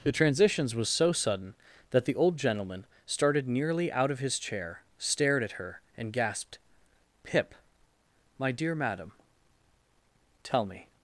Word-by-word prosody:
The 145 - +3
transitions 155 - +4
was 115 -1 0
so 165 +1 +5
sudden 95 - -1 0.4
that 125 -1 +4
the 145 - 0
old 175 0 +3
gentleman 100 -8 -2 0.2
started 145 -2 +2
nearly 160 +7 0
out 130 +2 +2
of 140 - -5
his 135 -2 0
chair, 90 -6 -7 0.2
stared 140 -3 +2
at 105 - -6
her, - - -11 0.2
and 110 -2 -8
gasped, 115 -6 -2 0.7
"Pip - - 0 0.8
my 135 -1 0
dear 160 +6 -2
Madam" 145 - -4 1.3
"Tell 125 -5 0
me." 95 -2 -15
130 Hz, 140 wpm, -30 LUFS, 110-150 Hz, 1.3 s, so